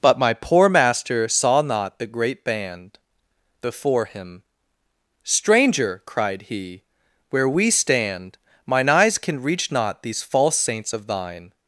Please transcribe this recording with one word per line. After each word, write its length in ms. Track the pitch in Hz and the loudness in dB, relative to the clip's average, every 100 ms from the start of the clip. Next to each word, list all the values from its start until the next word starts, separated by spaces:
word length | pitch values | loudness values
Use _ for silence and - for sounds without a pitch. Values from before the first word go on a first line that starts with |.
But 160 | 139 127 | 4 4
my 160 | 123 | 2
poor 340 | 113 - 170 196 | 0 2 4 6
master 600 | 180 123 120 - 120 113 | 6 4 0 -4 -4 -2
saw 340 | - 127 135 | 0 2 2
not 380 | 151 107 98 _ | 0 -4 -4 _
the 80 | 117 | -10
great 360 | 117 117 135 | -4 -4 -4
band 540 | - 110 95 87 92 _ _ _ _ _ _ _ | -6 -6 -6 -12 -18 _ _ _ _ _ _ _
Before 440 | 123 - 143 123 | -8 -4 0 0
him. 380 | 110 104 90 90 _ _ _ _ _ _ _ _ | -2 -8 -14 -18 _ _ _ _ _ _ _ _
"Stranger," 800 | - - - 226 269 139 110 92 | -4 -2 2 4 4 0 -2 -4
cried 380 | - - 104 98 | -8 -4 -4 -6
he, 420 | 101 107 92 90 _ _ _ _ _ | -8 -10 -8 -14 _ _ _ _ _
"where 180 | 135 131 | -2 0
we 200 | 156 220 | 2 0
stand 680 | - - 127 104 92 92 _ _ _ | 0 2 0 0 -6 -12 _ _ _
Mine 220 | - 131 135 | -2 2 4
eyes 300 | 160 214 - | 4 4 2
can 240 | - 143 | -6 -4
reach 320 | 135 175 - | -4 -4 -2
not 300 | 135 107 - | -2 -2 -4
these 200 | 120 107 | -8 -10
false 340 | - 135 147 156 | -2 2 2 0
saints 360 | - 110 104 | -2 -4 -6
of 120 | 113 | -8
thine. 460 | 107 98 90 87 90 _ | -6 -6 -6 -12 -18 _